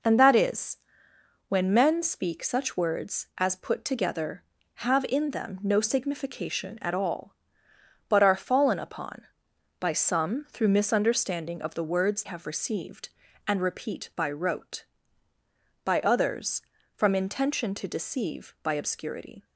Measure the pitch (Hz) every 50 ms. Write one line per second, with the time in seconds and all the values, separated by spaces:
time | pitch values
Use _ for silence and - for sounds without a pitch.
0 | _ 226 226 226 262 269 247 220 170 - - - - - - _ _ _ _ _
1 | _ _ _ _ _ _ _ _ _ _ 202 185 185 185 196 226 262 302 320 339
2 | 330 - - _ 190 175 165 - - - - 254 277 - - - 175 165 160 -
3 | - 208 - - - _ _ - 185 190 185 _ - - 220 214 _ - 269 -
4 | 185 170 - - 214 - - 185 _ _ _ _ _ _ _ - - 240 262 269
5 | 262 - - 285 302 294 - 165 - - 185 185 196 196 202 202 214 - - 262
6 | 262 277 285 - - 262 - - 175 156 - - - - - - - 170 170 190
7 | 196 175 - - - 196 _ _ _ _ _ _ _ _ _ _ _ _ _ _
8 | _ _ - 202 202 196 190 185 - - 254 269 285 262 196 160 147 - - -
9 | 147 - - - - _ _ _ _ _ _ _ _ _ _ _ - 175 151 -
10 | - - 196 165 156 170 214 285 302 _ - - 226 202 196 202 208 - 226 208
11 | 208 226 233 - - - 180 170 160 160 170 165 - 160 - - 165 156 170 175
12 | 185 202 208 - - - - 165 - 156 151 - - - 220 190 - - - -
13 | - - _ _ _ _ _ _ _ - 208 190 180 185 180 - - 220 185 -
14 | - - _ - 165 147 143 147 170 180 143 - - _ - - - _ _ _
15 | _ _ _ _ _ _ _ _ _ _ _ _ _ _ _ _ _ 185 185 165
16 | - 196 240 214 170 127 - - - - - - _ _ _ _ _ _ _ _
17 | - 196 190 190 190 196 - - 269 285 294 - - 196 202 - - 175 - -
18 | - - - 269 220 160 139 - 190 - _ _ _ 156 151 147 147 - - -
19 | - 151 - 82 - - - 196 _ _ _